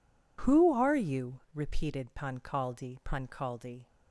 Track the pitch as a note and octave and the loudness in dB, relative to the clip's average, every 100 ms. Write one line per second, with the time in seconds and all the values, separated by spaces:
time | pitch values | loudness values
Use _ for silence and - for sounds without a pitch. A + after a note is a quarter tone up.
0 | _ _ _ - - D4 F4 A#3+ C4+ D4 | _ _ _ -2 4 8 6 6 2 2
1 | F3 C3 B2 C3 _ D3 D3 - D#3 C#3 | 0 -2 -4 -12 _ -8 0 0 0 -4
2 | A#2+ - C#3+ B2+ - C#3+ B2+ A#2+ B2+ B2+ | -8 -8 -8 -8 -6 -4 -4 -6 -12 -10
3 | - C#3+ C3 - C3 A#2+ B2+ B2 B2+ _ | -6 -6 -6 -8 -8 -6 -12 -14 -18 _
4 | _ | _